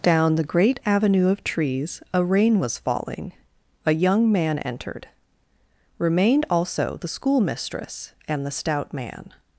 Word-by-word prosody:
Down 160 -2 +4
the 160 - +1
great 195 - +2
avenue 200 -3 +3
of 195 +2 0
trees 145 0 -3
a 180 -1 +2
rain 200 +4 +4
was 120 -8 -3
falling. - - -5 0.5
A 155 - +4
young 190 +7 +3
man 160 -6 +1
entered. 125 -2 -8 0.9
Remained 190 - +3
also 175 0 -1
the 170 - -6
schoolmistress 265 0 -2
and 145 -2 -3
the 140 - -5
stout 145 0 -3
man. 130 -5 -9
175 Hz, 140 wpm, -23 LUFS, 155-200 Hz, 0.9 s, Down